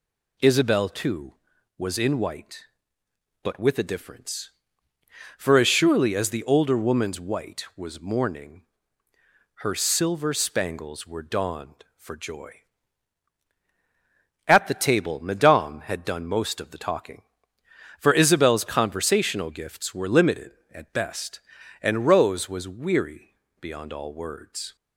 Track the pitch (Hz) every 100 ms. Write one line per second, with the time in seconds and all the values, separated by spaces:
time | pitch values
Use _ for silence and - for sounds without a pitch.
0 | _ _ _ _ 135 131 123 104 98 -
1 | - 87 69 _ _ _ _ - 90 87
2 | 120 143 98 78 - - - _ _ _
3 | _ _ _ _ - - 120 131 92 92
4 | - - - - - _ _ _ _ _
5 | _ - - - - 139 120 - 165 262
6 | 123 95 107 113 117 147 143 123 110 127
7 | 104 90 90 104 - - - - 85 76
8 | 87 113 123 73 73 85 _ _ _ _
9 | _ _ _ _ _ - 107 95 - -
10 | 170 170 151 143 - 113 90 80 76 76
11 | - 82 78 104 95 80 71 _ - _
12 | - 78 - 76 71 - _ _ _ _
13 | _ _ _ _ _ _ _ _ _ _
14 | _ _ _ _ - 185 - - - 117
15 | 82 73 87 98 147 135 76 76 - 90
16 | 85 85 85 104 110 - 78 - - 80
17 | - - _ _ _ _ _ - - -
18 | 143 151 156 165 135 113 - - 110 92
19 | - 202 - 104 82 78 78 - - 92
20 | 95 131 175 92 60 _ _ - 78 120
21 | 87 - - - _ - - - 110 113
22 | 123 190 113 90 - 92 92 98 160 170
23 | 76 76 _ _ _ _ 82 76 76 73
24 | 73 76 82 71 78 - - _ _